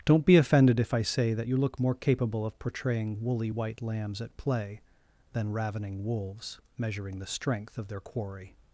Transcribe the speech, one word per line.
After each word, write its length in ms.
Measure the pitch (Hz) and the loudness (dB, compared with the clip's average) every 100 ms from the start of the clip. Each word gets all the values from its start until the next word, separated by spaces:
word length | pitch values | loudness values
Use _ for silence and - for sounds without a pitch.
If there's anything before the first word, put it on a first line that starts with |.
Don't 220 | - 156 | 6 4
be 100 | 143 | 8
offended 440 | 175 139 143 131 120 | 8 8 8 8 6
if 140 | 117 | 2
I 100 | 120 | 0
say 300 | 110 - 117 | -2 0 0
that 160 | 110 | 0
you 120 | 117 131 | -2 0
look 220 | 135 - | 0 0
more 160 | 127 | -2
capable 500 | 123 - 123 117 110 | 0 0 2 0 -2
of 140 | 110 - | -4 -6
portraying 580 | - - 131 117 110 104 | -8 -4 -2 -2 -2 -4
woolly 300 | 117 120 113 | -2 -2 -2
white 340 | 107 110 113 | -4 -6 -6
lambs 400 | 113 110 104 101 | -6 -4 -6 -8
at 160 | 117 - | -10 -6
play 440 | 143 123 101 107 _ _ _ _ _ | -4 -2 -4 -12 _ _ _ _ _
than 220 | 117 107 | -4 -2
ravening 500 | 107 110 107 104 98 | -2 -4 -4 -6 -6
wolves 560 | 104 117 95 104 - - _ - | -4 -4 -6 -10 -14 -16 _ -8
measuring 420 | 113 101 98 95 | -6 -6 -8 -10
the 80 | 95 | -10
strength 500 | - - 113 107 - | -6 -4 -4 -6 -12
of 100 | 101 | -10
their 140 | 101 | -10
quarry. 560 | - 123 101 98 92 - _ | -8 -8 -8 -10 -16 -20 _